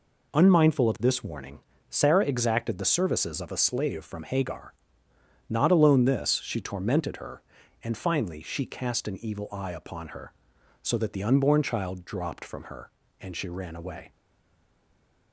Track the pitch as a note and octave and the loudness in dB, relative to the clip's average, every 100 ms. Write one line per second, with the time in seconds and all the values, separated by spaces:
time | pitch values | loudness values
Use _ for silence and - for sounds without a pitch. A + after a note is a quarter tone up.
0 | _ _ _ D3 F#3+ F3 D#3 D3+ A#2 G#2 | _ _ _ 6 8 8 6 6 2 4
1 | A#2+ B2+ G2 D2 C2+ - _ _ _ - | 0 0 -6 -8 -10 -16 _ _ _ 0
2 | C#3+ F3+ D3 B2 A#2 A2+ - F#2 F#2+ - | 4 4 2 0 0 0 -2 -2 -2 0
3 | F#3 A#2+ F2 D#2 F2 F#2 - C3 D3 E2 | 0 0 -2 -6 -6 -2 -2 0 -2 -4
4 | - F#2+ D#2+ C3 C3 - - _ _ _ | -8 -12 -4 -2 -2 -6 -12 _ _ _
5 | _ _ _ _ _ A2+ D3 E3+ D3+ C3+ | _ _ _ _ _ 2 4 6 8 6
6 | B2 A#2 D2 - - A#2 - G2 G2 D3 | 4 2 -2 -4 -4 -8 -6 -4 0 0
7 | A2 - B2+ C3 _ _ - _ A#2 A2+ | 0 -8 -12 -14 _ _ -20 _ -8 -2
8 | E3+ E3 G2 D#2 - - B2+ - B2 A#2 | 0 0 -2 -6 -8 -6 -6 -4 -4 -4
9 | - F#2+ A2+ G#2 G#2 G2 F#2+ F2 - E2 | -6 -6 -6 -6 -6 -6 -6 -8 -10 -10
10 | D#2+ - C2+ _ _ _ _ _ - A2+ | -10 -12 -14 _ _ _ _ _ -4 -2
11 | G#2+ F#2+ G#2 C3+ C3+ D3+ D3 A2 F#2 F#2 | -2 -2 2 4 4 2 2 -2 -4 -6
12 | F2 G2 F2 C2+ - D2 - B1 B1 _ | -8 -6 -6 -8 -12 -12 -12 -14 -16 _
13 | _ _ F#2+ E2+ F2+ F2+ F2+ E2 E2 D#2 | _ _ -10 -8 -6 -6 -8 -8 -10 -10
14 | D2+ _ _ _ _ _ _ _ _ _ | -16 _ _ _ _ _ _ _ _ _
15 | _ _ _ | _ _ _